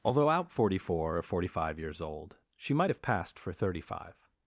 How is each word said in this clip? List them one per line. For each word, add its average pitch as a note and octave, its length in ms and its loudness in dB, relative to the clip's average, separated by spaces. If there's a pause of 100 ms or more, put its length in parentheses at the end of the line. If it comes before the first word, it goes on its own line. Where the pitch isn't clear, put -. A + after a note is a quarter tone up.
Although C#3+ 260 6
out F3 220 0
forty G2 280 2
four E2 400 0
or E2+ 40 0
forty F2 260 -2
five D#2+ 300 -2
years D#2+ 240 -6
old, D2+ 380 -10 (160)
she - 180 -4
might E3 180 2
have - 120 -4
passed - 380 -2
for F#2 120 -8
thirty F2 300 -2
five. - 460 -12 (180)